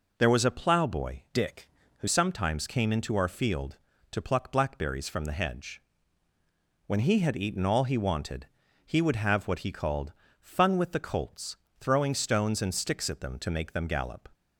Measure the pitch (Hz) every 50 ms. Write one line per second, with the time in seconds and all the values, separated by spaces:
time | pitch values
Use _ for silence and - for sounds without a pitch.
0 | _ _ _ _ 120 117 120 120 117 127 - - - 170 170 175 165 123 87 73
1 | 65 64 64 65 _ _ _ 123 104 - _ - - _ _ _ _ _ _ _
2 | - 101 - - 170 185 185 - 101 80 78 78 - - - 123 113 107 110 113
3 | 107 - 110 101 92 90 - - 131 117 90 71 69 69 - _ _ _ _ _
4 | _ _ - 110 - - 131 123 - - - 131 135 131 - _ - 71 67 67
5 | 67 - - 87 76 76 76 80 90 69 62 64 - - - - _ _ _ _
6 | _ _ _ _ _ _ _ _ _ _ _ _ _ _ _ _ _ - 104 104
7 | 113 165 220 220 175 151 - - 98 107 - 92 92 95 107 123 135 123 139 117
8 | 101 95 85 73 69 - 67 65 - _ _ _ _ _ _ _ _ - - 156
9 | 165 160 127 107 104 104 104 101 - - 90 - - 101 85 - - 78 73 73
10 | 71 71 - _ _ _ _ _ _ - - - 180 190 190 180 175 170 - 151
11 | - - - 90 67 - - - - - - _ _ _ _ _ - 131 135 139
12 | 143 139 139 - - - 117 104 104 107 110 - 110 92 87 - - - 156 -
13 | - - 78 - - 65 64 64 - - 82 80 82 - _ 85 82 82 82 69
14 | 64 62 57 - _ - _ _ _ _ _